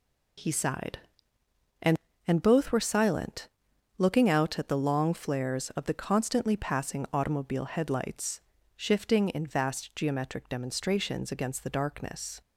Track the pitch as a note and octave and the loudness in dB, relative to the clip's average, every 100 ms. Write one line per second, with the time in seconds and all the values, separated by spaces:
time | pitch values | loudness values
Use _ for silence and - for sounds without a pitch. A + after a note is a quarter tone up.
0 | _ _ _ - E3 D3 C#3+ C3 G1+ - | _ _ _ -6 -4 -2 -2 -4 -8 -10
1 | _ _ _ _ _ _ _ _ E3 D#3+ | _ _ _ _ _ _ _ _ 2 2
2 | _ _ - E3+ G#3+ B3+ C#4 - - G#3 | _ _ 0 4 6 6 6 -2 0 2
3 | G#3+ D3+ - - - _ _ _ _ - | 2 0 -4 -10 -18 _ _ _ _ 2
4 | F#3 B3+ A#3 D3+ D#3 - - C#3 C#3+ C#3+ | 4 6 6 6 4 -2 -2 0 2 2
5 | D#3+ E3+ - C#3 C3 C3 - - C#3+ D#3 | 2 0 -2 0 0 -2 -4 -6 -4 -6
6 | - G#3 A3+ B3 A3+ G#3 - C3+ - C#3 | 0 0 2 0 0 -2 -2 -4 -2 -6
7 | C3+ D3 C#3 D3 C3+ C3 C#3 - D3+ C3 | -4 -2 0 -2 -2 -6 -4 -4 -2 -2
8 | - - - - _ _ _ _ - G#3 | -4 -8 -10 -10 _ _ _ _ 0 0
9 | - A3 G3 - D#3 C#3+ C3 C3 - - | 4 2 2 -2 -4 -2 -2 -4 -12 -4
10 | D3+ C3+ C3 - - B2 B2+ - - G3 | -2 -2 -4 -10 -8 -6 -6 -4 -2 -2
11 | - A#2+ B2+ C3+ C3 - C3 C#3 C#3+ - | -2 -6 -6 -4 -6 -6 -6 -4 -4 -6
12 | - - - - _ | -10 -10 -12 -14 _